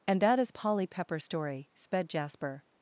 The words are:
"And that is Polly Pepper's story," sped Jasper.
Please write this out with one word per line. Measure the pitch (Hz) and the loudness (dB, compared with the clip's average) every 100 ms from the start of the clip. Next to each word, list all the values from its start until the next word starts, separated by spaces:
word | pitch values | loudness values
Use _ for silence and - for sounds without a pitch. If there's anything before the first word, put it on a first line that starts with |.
| - | 2
"And | 190 | 4
that | 202 254 | 6 4
is | 247 | 2
Polly | - 214 208 185 | -2 0 0 0
Pepper's | - 175 160 | -4 -4 -4
story," | - 165 151 135 143 | -4 -4 -4 -6 -12
sped | - - 185 170 | -18 -4 -4 -2
Jasper. | 160 147 - 143 135 _ _ | -4 -4 -6 -8 -8 _ _